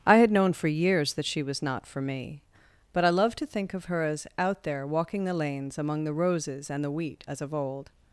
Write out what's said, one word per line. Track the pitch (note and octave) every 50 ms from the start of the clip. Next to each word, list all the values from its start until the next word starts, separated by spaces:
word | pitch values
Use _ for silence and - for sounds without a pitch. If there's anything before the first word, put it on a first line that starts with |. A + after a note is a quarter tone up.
| _
I | F#3 G#3
had | A3+ A#3 G#3+
known | G#3+ G3 F#3+ F#3 E3+
for | - -
years | D#3+ D3+ D#3 E3+ F#3 F#3+ E3+ D3 - -
that | - D3
she | - - D#3+ C#3+
was | C3+ C#3 -
not | D3+ C#3 C3 - -
for | - - C#3
me, | C3+ C3+ C3+ C3 B2 - D3 C#3+ _ _ _ - - _ _ _ _ _ -
but | F3+ F3
I | F3
loved | F3 F#3 G#3 A#3 A#3 -
to | D#4
think | - - A3 F#3+ F#3 -
of | F#3 -
her | - F3+ E3+ D#3+
as | D3+ D3+ D3+ - - _
out | - F#3 F#3+ G3 - -
there | E3+ C#3+ C#3 C#3
walking | C#3+ D#3 D#3+ E3 - - G3+ F#3+
the | F#3 F3+
lanes | E3 D3+ C#3+ C#3 C#3 C#3 C#3 -
among | - D3 D3+ D3+ D3+ D#3
the | D3+ D3
roses | D#3 F3 F3+ F3+ E3 D3 D3+ C3 C#3 C#3+ -
and | C#3+ C#3+ D3
the | C#3+
wheat | C#3+ D#3+ E3+ C#3+ - _ -
as | - C#3+ -
of | D3+ C#3
old. | D#3 D3+ C#3+ C3 C3+ C#3 C#3 - _ _ _ _